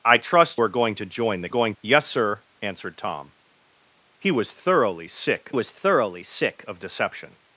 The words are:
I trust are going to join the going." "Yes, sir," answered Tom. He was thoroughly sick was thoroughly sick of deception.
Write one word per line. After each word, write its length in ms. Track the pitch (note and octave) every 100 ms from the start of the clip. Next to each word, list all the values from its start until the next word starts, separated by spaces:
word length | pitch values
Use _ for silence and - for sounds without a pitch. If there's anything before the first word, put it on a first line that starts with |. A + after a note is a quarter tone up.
I 140 | A#2 A#2+
trust 440 | - E3+ E3 -
are 80 | A2
going 280 | A#2+ A#2 G2+
to 100 | G2
join 340 | - A2+ F#2+
the 80 | F2+
going." 280 | A#2+ A2+ G#2
"Yes, 240 | G#2 C#3+ -
sir," 360 | C#3 G#2+ G#2 _ _
answered 340 | G#2 F#2 F#2+ E2
Tom. 360 | G2+ D2+ C#2 _ _ _ _ _ _ _ _ _
He 120 | G3
was 220 | C3+ G2+
thoroughly 560 | - F3+ F3+ A2 E2 E2+
sick 420 | - - A2 -
was 200 | C3 G#2+
thoroughly 520 | - G3 E3 G#2+ F2
sick 400 | F2 - C3 - -
of 120 | F#2
deception. 580 | F2+ - G#2 - C2+ - _